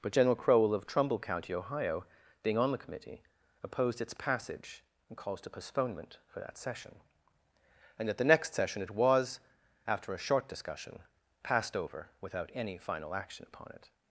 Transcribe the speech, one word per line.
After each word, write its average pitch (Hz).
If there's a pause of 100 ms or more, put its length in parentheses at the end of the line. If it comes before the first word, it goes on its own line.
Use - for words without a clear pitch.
But 104
General 127
Crowell, 113
of 98
Trumbull 139
County, 87
Ohio, 92 (380)
being 107
on 127
the 127
committee, - (420)
opposed 120
its -
passage, - (260)
and 113
caused 98
a -
postponement 104 (100)
for -
that -
session; - (1040)
and 110
at 104
the 127
next 156
session -
it 92
was, 127 (460)
after 104
a 92
short 135
discussion, - (440)
passed -
over 80 (120)
without 90
any 101
final 80
action -
upon -
it. - (180)